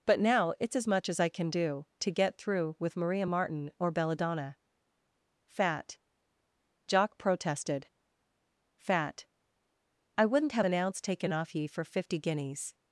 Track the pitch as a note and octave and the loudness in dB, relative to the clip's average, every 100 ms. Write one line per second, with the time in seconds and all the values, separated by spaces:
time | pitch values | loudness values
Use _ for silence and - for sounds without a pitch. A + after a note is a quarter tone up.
0 | - G3 G#3+ B3 E3+ - A#3 C4 A3+ F#3+ | 4 4 4 4 2 0 -2 -2 0 0
1 | F#3 F3 E3+ - E3 F3 E3 C#3+ - _ | 0 0 0 0 -2 0 -2 -2 -10 _
2 | - E3+ F#3+ - - F#3+ D#3+ D#3+ E3+ F3 | -2 2 2 0 -2 0 -2 -2 -4 -2
3 | E3+ G3 F#3 F3 F#3 D3+ D3 _ F3 E3 | -2 0 0 0 -2 -4 -8 _ -2 0
4 | D#3+ D#3+ E3+ E3 C#3 - _ _ _ _ | 0 0 -2 -2 -6 -12 _ _ _ _
5 | _ _ _ _ _ - F#3 D3+ - - | _ _ _ _ _ -2 0 0 -8 -18
6 | _ _ _ _ _ _ _ _ - F#3+ | _ _ _ _ _ _ _ _ 2 2
7 | G#3 _ G3 F3+ F3 D3 - C#3 - _ | 2 _ 0 0 0 -2 -2 -4 -6 _
8 | _ _ _ _ _ _ _ _ - F3+ | _ _ _ _ _ _ _ _ -2 0
9 | D3 - - _ _ _ _ _ _ _ | -2 -8 -20 _ _ _ _ _ _ _
10 | _ - G#3+ C4+ D4+ A3+ F#3+ F3+ F#3 - | _ 2 4 4 2 2 2 2 0 -4
11 | - F#3 E3 D#3 D#3+ D#3+ D3+ - D#3+ F#3 | -4 -2 0 -2 -2 -4 -4 -6 -4 -4
12 | F3+ E3 E3 D3+ C#3 C#3+ - _ _ | -2 -4 -2 -2 -4 -8 -12 _ _